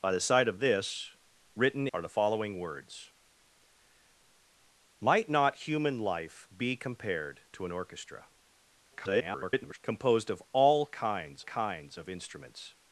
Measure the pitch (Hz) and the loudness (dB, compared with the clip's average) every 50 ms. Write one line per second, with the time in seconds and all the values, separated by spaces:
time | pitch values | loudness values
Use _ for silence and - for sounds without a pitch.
0 | - 95 95 90 - - 127 127 127 117 95 95 131 135 107 98 98 - - - | 2 2 2 2 2 6 6 6 6 4 2 2 2 4 4 2 0 -4 -8 -8
1 | - - - _ _ _ _ _ _ _ _ 104 120 139 - 139 139 135 - 87 | -10 -12 -16 _ _ _ _ _ _ _ _ 2 2 2 2 0 -4 -2 -4 -4
2 | 82 82 - 107 104 104 113 110 110 104 98 90 87 82 73 69 - - - - | -6 -2 0 2 2 4 2 0 -2 -4 -6 -6 -8 -8 -8 -12 -14 -16 -16 -16
3 | - - _ _ _ _ _ _ _ _ _ _ _ _ _ _ _ _ _ _ | -18 -18 _ _ _ _ _ _ _ _ _ _ _ _ _ _ _ _ _ _
4 | _ _ _ _ _ _ _ _ _ _ _ _ _ _ _ _ _ _ _ _ | _ _ _ _ _ _ _ _ _ _ _ _ _ _ _ _ _ _ _ _
5 | - 123 170 202 147 151 151 147 143 139 - - - - 151 151 151 147 135 117 | 4 4 4 4 4 2 4 4 4 4 2 0 -6 -2 -2 0 0 0 0 0
6 | 107 101 87 85 82 80 - - - _ 98 - 123 123 127 - - 131 120 - | -2 -2 -2 -2 -4 -8 -12 -20 -20 _ -8 -4 -2 -2 -2 -4 -6 -8 -8 -6
7 | - 104 90 80 76 71 69 - _ _ - - 95 90 87 90 90 - 85 - | -4 -4 -2 -2 -4 -8 -10 -16 _ _ -10 -8 -8 -6 -6 -6 -8 -8 -12 -16
8 | - - - - - - _ _ _ _ _ _ _ _ _ _ _ _ _ - | -16 -16 -18 -20 -20 -20 _ _ _ _ _ _ _ _ _ _ _ _ _ -10
9 | - 98 98 113 - 90 98 135 - 90 - 131 123 139 - - - - 113 - | -4 2 2 2 2 0 -8 -6 -4 -2 -2 -2 -2 -6 -16 -8 -6 -6 -6 0
10 | - 127 117 113 110 - 101 - - _ - 135 135 143 151 147 147 - - - | 4 4 4 4 2 -2 -6 -6 -8 _ 4 6 8 8 6 6 0 -4 -6 -4
11 | 117 110 104 92 80 73 143 135 - - - 120 110 104 92 80 73 - - 85 | -2 -2 -2 -2 -6 -8 -12 -16 -14 -8 -4 -4 -2 -2 -4 -8 -10 -14 -14 -12
12 | 82 92 92 87 - - - 73 67 62 _ - - - - _ _ _ | -10 -10 -10 -10 -10 -12 -14 -14 -16 -16 _ -18 -18 -18 -20 _ _ _